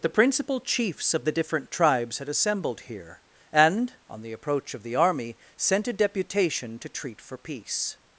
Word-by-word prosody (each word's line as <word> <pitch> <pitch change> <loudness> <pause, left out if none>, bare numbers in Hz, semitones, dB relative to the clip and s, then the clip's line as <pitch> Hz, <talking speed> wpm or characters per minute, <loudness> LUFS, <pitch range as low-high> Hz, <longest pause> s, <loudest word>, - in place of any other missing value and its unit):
The 165 - +1
principal 260 - +3
chiefs 220 - 0
of 160 - -2
the 155 - +2
different 160 -2 -2
tribes 125 -8 +2
had 140 - -11
assembled 190 - 0
here, 95 -9 -14 0.3
and, 165 +11 +5
on 110 - -14
the 115 0 -11
approach 145 +4 -4
of - - -10
the 120 +2 -6
army, 155 -9 +2 0.2
sent 205 +4 +2
a - - 0
deputation 190 - -1
to - - -11
treat - - -9
for - - -12
peace. - - -5
160 Hz, 175 wpm, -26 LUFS, -, 0.3 s, and